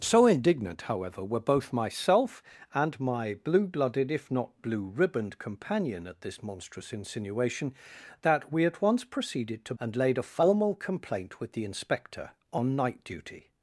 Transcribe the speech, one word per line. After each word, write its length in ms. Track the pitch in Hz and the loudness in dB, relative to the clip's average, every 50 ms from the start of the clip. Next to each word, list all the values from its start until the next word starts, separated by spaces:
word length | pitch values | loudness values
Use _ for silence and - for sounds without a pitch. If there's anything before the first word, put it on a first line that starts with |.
| - | 0
So 220 | - - 233 247 | 6 6 8 8
indignant, 560 | 240 190 135 117 170 175 139 107 90 82 - - | 8 6 6 6 4 2 2 -2 -6 -6 -8 -4
however, 400 | - 117 92 92 92 90 - 95 | -4 -2 -2 -2 -6 -6 -8 -4
were 160 | 101 113 117 | -2 -2 0
both 320 | - - 139 143 131 - | 2 4 2 2 2 0
myself 720 | - 120 113 104 - - - - 185 220 269 233 - - _ - - - - _ - | -2 -2 -2 -2 -4 -2 4 6 6 6 4 2 -6 -16 _ -20 -20 -20 -20 _ -2
and 240 | 139 147 160 135 - | 0 0 0 -2 -2
my 340 | 131 127 123 117 113 107 104 | -2 -2 -2 -2 -2 -4 -4
blue 340 | 104 _ 151 165 196 208 | -4 _ 2 2 2 2
blooded 420 | 185 180 151 139 127 117 139 135 131 | 2 0 0 0 0 2 0 0 0
if 220 | 156 147 - - | -2 -4 -4 -2
not 300 | 131 127 117 - _ _ | -2 -2 -2 -4 _ _
blue 220 | - 113 113 107 98 | -6 -4 -4 -2 -4
ribboned 540 | 95 98 131 185 180 - 123 107 98 - | -6 0 0 0 0 0 -4 -4 -4 -8
companion 720 | _ - 120 101 - - - 202 220 190 135 101 87 85 | _ -10 -10 -10 -10 -6 -4 -2 -2 -2 -2 -4 -6 -10
at 140 | 92 90 _ | -12 -14 _
this 200 | - 98 - - | -12 -12 -10 -10
monstrous 520 | - 104 98 92 - - - - - - - | -10 -10 -10 -10 -14 -14 -14 -16 -12 -10 -10
insinuation 800 | 104 95 - - 120 104 98 101 117 123 120 - - 151 135 127 - - - - - - - - _ | -10 -10 -10 -8 -8 -6 -4 -2 0 0 -2 -2 -4 -6 -6 -8 -10 -20 -20 -20 -20 -20 -20 -20 _
that 280 | - 165 156 147 - - | 2 2 2 2 0 -4
we 140 | 151 165 165 | 0 2 2
at 160 | 170 170 - | 2 2 2
once 220 | 202 208 233 240 - | 2 2 2 2 -2
proceeded 640 | _ - 277 - - - 135 113 110 113 113 _ | _ -6 -6 -6 -4 -4 -4 -4 -4 -8 -10 _
to 80 | - 127 - | -10 -8 -6
And 160 | 123 113 107 | -6 -4 0
laid 220 | 123 131 131 127 | 2 2 2 2
a 60 | 127 117 | 2 -2
formal 520 | - - - 165 185 202 208 214 208 196 | -4 2 4 4 6 6 4 2 0 0
complaint 640 | - - - 190 180 - - - 98 92 98 - - | -2 -4 -6 -6 -6 -4 -6 -6 -6 -6 -10 -10 -10
with 140 | 117 - - | -10 -6 -4
the 100 | 113 107 | -6 -6
inspector 680 | 98 95 - - - 143 - _ - - - - - _ _ _ _ | -4 -6 -10 -2 -2 -2 -2 _ -14 -12 -12 -12 -14 _ _ _ _
on 240 | - - 120 131 135 | -4 -2 0 0 0
night 280 | 139 127 123 - - _ | 0 0 -2 -2 -6 _
duty. 440 | - 92 78 - - - - _ _ _ _ | -12 -12 -12 -12 -16 -18 -18 _ _ _ _